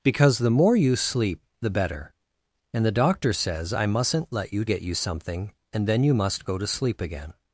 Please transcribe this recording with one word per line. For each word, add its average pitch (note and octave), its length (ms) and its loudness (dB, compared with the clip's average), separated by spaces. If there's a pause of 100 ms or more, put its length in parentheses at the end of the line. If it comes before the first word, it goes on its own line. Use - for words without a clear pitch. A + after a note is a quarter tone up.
"Because C3+ 360 4
the A#2+ 100 2
more D#3+ 260 4
you C3+ 200 4
sleep G#2+ 460 -2 (200)
the A2+ 80 -2
better. E2+ 440 -4 (600)
And A2+ 100 0
the A2 80 2
doctor B2+ 420 0
says E2+ 380 -4
I G#2+ 140 -2
mustn't A#2+ 480 -2
let G#2 180 -6
you G#2 140 -2
get G#2 160 -2
you F2 140 -6
something, F2+ 580 -6 (200)
and G#2 140 0
then A2+ 160 2
you C#3+ 120 4
must G2 300 0
go F#2+ 120 -4
to G2+ 100 -6
sleep - 340 -4
again." D#2 340 -8 (180)